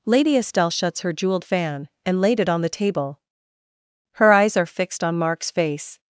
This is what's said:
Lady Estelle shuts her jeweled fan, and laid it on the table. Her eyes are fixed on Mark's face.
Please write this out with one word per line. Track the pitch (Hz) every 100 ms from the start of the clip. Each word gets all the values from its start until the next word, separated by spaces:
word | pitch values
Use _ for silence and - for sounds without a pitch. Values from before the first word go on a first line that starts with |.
Lady | - 247 302
Estelle | 269 - 202 170
shuts | - 175 -
her | 180
jeweled | 160 185 185
fan, | - 185 165 143 147 _
and | - 185
laid | 196 226
it | 180
on | 170
the | 165
table. | - 202 170 139 139 _ _ _ _ _ _ _ _ _
Her | - 214
eyes | 202 208
are | 196 170
fixed | - 180 -
on | 170 170
Mark's | 165 165 -
face. | - 160 147 - - _